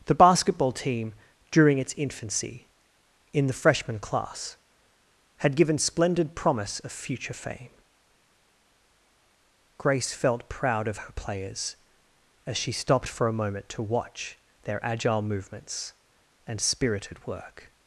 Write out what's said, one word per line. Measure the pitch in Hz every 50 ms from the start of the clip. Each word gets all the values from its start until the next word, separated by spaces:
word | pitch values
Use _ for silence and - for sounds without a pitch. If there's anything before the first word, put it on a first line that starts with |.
| -
The | - 156
basketball | - 180 180 185 180 - - 180 - 147 131
team, | 120 - - 139 123 117 110 110 104 - - _ _ _ _ _
during | - 165 156 147 143
its | 131 131 - -
infancy | - 147 127 - - - 101 - - - - 117 127 - _ _ _ _ _ _ _ _ _ _ _ _ _ -
in | 147 139
the | 131 123
freshman | - - 165 135 - - - 113 107
class | - - - 117 - - - - - - - _ _ _ _ _ _ _ _ _ _ _ _ _ _ _ _
had | _ - 147 135
given | 143 170 151 156
splendid | 139 - - - 165 170 180 175 170 165 147 -
promise | - - 170 139 110 101 101 - -
of | - 120
future | - - - - 131 - - -
fame. | - - - - 113 - 127 - _ _ _ _ _ _ _ _ _ _ _ _ _ _ _ _ _ _ _ _ _ _ _ _ _ _ _ _ _ _ _ _ _ _ _ _ _ _ _ _ _
Grace | - - 147 139 131 - - -
felt | - - 135 117 120 - _
proud | - - - 131 117 107 107
of | 113 101 -
her | - - -
players | - - - 104 98 95 98 110 - - - - _ _ _ _ _ _ _ _ _ _ _ _ _ _
as | 143 113
she | - - 123
stopped | 110 - - - 139 127 -
for | - - - 127
a | 113 113
moment | 110 107 101 101 98 - _
to | - -
watch | 113 101 113 120 - - _ - - - - _ _ _ _ _ _
their | - 104 - -
agile | 120 117 117 - 123 113 107
movements | 104 107 107 98 95 - 107 107 - - - - - - _ _ _ _ _ _ _ _ _ _ _
and | - 113 104
spirited | - - - - 135 120 107 98 - - 87 - -
work. | 127 95 87 - - _ - - - _ _ _